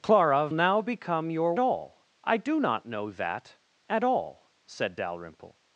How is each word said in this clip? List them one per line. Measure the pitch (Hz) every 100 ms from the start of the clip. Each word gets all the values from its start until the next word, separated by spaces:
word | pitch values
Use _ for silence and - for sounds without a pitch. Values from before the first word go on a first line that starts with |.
Clara | - 214 160 139 151
Now | 160 180 208
become | 214 226 - 165 160
your | 160 170 175
all." | 254 - - _ _ _
"I | - 226
do | 269 311
not | 202 110 117
know | 110 107
that | 95 87 104 - _ _ _ _
at | 220
all," | 247 247 147 - _ _ -
said | - 107
Dalrymple. | 90 92 87 85 80 95 _ _